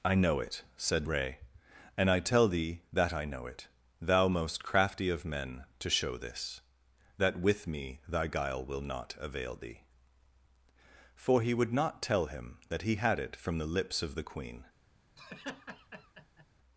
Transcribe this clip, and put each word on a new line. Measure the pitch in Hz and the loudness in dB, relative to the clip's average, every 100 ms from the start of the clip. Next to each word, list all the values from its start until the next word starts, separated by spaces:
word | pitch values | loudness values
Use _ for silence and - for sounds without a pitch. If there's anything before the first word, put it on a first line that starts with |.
"I | 92 | 4
know | 95 90 71 | 4 4 4
it," | 58 - - - | -2 -8 -14 -6
said | - 82 76 | 0 0 0
Rei, | 76 65 65 - - _ - - - | -2 -2 -6 -18 -20 _ -20 -12 2
"and | 95 | 4
I | 92 | 4
tell | 87 120 110 | 4 4 6
thee | 87 82 85 _ | 4 -2 -4 _
that | 92 85 | 2 2
I | 80 76 | 0 -4
know | 67 62 | -6 -10
it, | - - _ _ _ | -12 -20 _ _ _
thou | 82 92 95 | 4 6 6
most | 90 80 - | 4 0 -4
crafty | - 95 98 - 92 | 0 2 2 0 -2
of | 82 82 | -2 -4
men, | 73 65 64 - _ | -6 -6 -10 -16 _
to | - | -2
show | - 71 62 | 0 0 -6
this, | 60 - - - _ _ _ _ _ - | -8 -10 -12 -12 _ _ _ _ _ 0
that | 95 87 | 0 4
with | 95 101 - | 2 2 -2
me | 73 65 64 - | -6 -8 -12 -4
thy | 82 80 | -2 0
guile | 76 69 65 | -2 -2 -4
will | 65 69 | -4 -6
not | 69 64 57 - | -4 -8 -10 -10
avail | 76 67 62 60 | -8 -6 -8 -8
thee." | 57 57 _ _ _ _ _ _ _ _ _ _ - - - - | -12 -14 _ _ _ _ _ _ _ _ _ _ -20 -20 -20 -6
For | - 127 | 4 4
he | 117 | 4
would | 120 117 | 2 2
not | 123 156 - | 2 0 -4
tell | - 104 76 | 0 2 2
him | 71 60 - - | -4 -10 -16 -6
that | 82 | -4
he | 104 104 | -2 0
had | 113 87 | 0 0
it | 64 - | -4 -6
from | - 82 | -4 -2
the | 78 | 0
lips | 90 - - | -2 -2 -4
of | 80 69 | -4 -6
the | |
Queen. | 78 78 62 60 - _ _ _ _ - - - 277 - - - _ 208 - - _ _ 151 _ _ | -8 -10 -12 -14 -18 _ _ _ _ -20 -18 -12 -12 -12 -16 -18 _ -20 -20 -20 _ _ -20 _ _